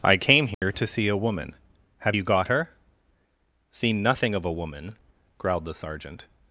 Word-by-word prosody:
I 95 - +7
came 140 +9 +7
here 95 -4 -3
to 100 +4 -3
see 110 -1 0
a 105 -1 +1
woman. 100 -6 -4 0.4
Have 105 -1 +1
you 105 -2 +1
got 95 0 +2
her?" - - +1 1.0
"Seen 110 -4 0
nothing 120 -2 +2
of 95 -3 -3
a 85 - -2
woman," 85 +5 -10 0.4
growled 90 -4 -2
the 80 - -9
sergeant. 80 -2 -11
100 Hz, 175 wpm, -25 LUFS, 85-110 Hz, 1.0 s, I